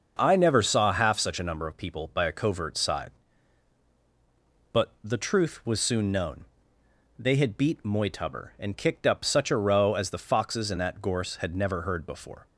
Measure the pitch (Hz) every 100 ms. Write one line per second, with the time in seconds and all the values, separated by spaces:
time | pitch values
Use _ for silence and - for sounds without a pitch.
0 | _ - 135 190 175 131 101 123 104 90
1 | 110 104 95 - 87 80 80 - 90 80
2 | 76 - 85 - 110 90 80 - - 73
3 | - _ _ _ _ _ _ _ _ _
4 | _ _ _ _ _ _ _ 117 107 _
5 | 104 117 - 202 160 - - 110 - 117
6 | 104 95 82 - - _ _ _ _ _
7 | _ - 120 139 139 101 143 - 107 104
8 | 101 - 80 64 - - 104 98 165 156
9 | 131 101 - 147 135 127 101 101 101 101
10 | 95 - - 113 104 117 104 87 90 -
11 | 104 90 90 - 90 90 98 90 87 87
12 | 71 65 - - -